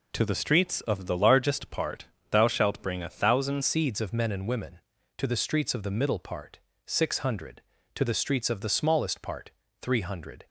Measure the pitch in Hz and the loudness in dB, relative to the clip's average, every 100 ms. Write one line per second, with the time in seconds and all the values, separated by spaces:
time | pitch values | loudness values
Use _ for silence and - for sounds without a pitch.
0 | _ - 104 95 - 160 185 - - 95 | _ -2 0 0 2 2 2 -4 -2 -2
1 | 92 90 104 131 135 - - - 78 76 | 0 4 8 8 4 -4 -8 -6 -6 -6
2 | - _ _ 107 113 - 104 101 95 90 | -16 _ _ 4 4 4 2 2 -4 -4
3 | 87 - - 127 135 139 135 160 151 107 | -6 0 2 2 0 -2 -2 0 0 -2
4 | 104 117 113 95 98 120 80 - _ _ | -4 -2 -2 -2 -2 -4 -6 -12 _ _
5 | _ - 120 117 - 156 147 117 98 101 | _ -6 -2 -2 0 -2 -2 -4 -2 0
6 | 143 101 - 80 76 - _ _ - - | 0 -2 -4 -10 -10 -20 _ _ -8 -2
7 | 160 - 135 104 71 64 _ _ _ - | 0 0 -2 -4 -8 -16 _ _ _ -2
8 | 117 110 - 135 - 104 104 - 151 160 | 0 0 0 0 0 -2 -2 0 2 0
9 | 101 - - 71 - _ _ _ - 127 | 0 -4 -6 -8 -10 _ _ _ -2 0
10 | 90 92 78 62 - | 0 -6 -8 -14 -18